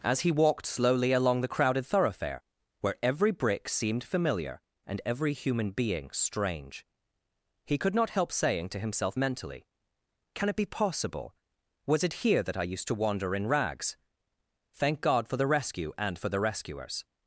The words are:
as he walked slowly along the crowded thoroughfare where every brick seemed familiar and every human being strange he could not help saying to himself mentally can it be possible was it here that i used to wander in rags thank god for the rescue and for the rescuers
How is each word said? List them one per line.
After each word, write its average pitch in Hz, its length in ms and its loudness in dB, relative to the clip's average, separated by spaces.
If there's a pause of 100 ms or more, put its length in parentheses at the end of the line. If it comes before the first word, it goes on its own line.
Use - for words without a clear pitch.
as 127 180 0
he 175 100 2
walked 151 340 4
slowly 127 460 2
along 127 300 4
the 127 120 -2
crowded 131 320 2
thoroughfare 95 560 0 (380)
where 98 240 0
every 151 280 2
brick 113 380 0
seemed 110 340 -2
familiar 101 580 -2 (260)
and - 180 -4
every 143 280 -2
human 117 380 0
being 95 400 -2
strange - 760 -4 (800)
he 147 120 0
could 185 160 0
not 226 160 2
help 180 220 -2
saying 92 380 0
to 101 100 -6
himself 101 400 -2
mentally 120 500 -4 (680)
can 202 140 0
it 202 80 -2
be 208 100 0
possible 78 680 -4 (500)
was 151 200 2
it 170 180 -4
here 165 220 4
that 85 120 -4
i 90 180 -2
used - 140 -8
to 123 60 0
wander 101 400 0
in 101 140 0
rags 120 480 -2 (760)
thank 147 280 0
god 127 260 2
for - 100 -4
the 135 100 2
rescue 135 520 0
and 98 200 -2
for 104 100 -4
the 101 120 0
rescuers 78 640 -4 (220)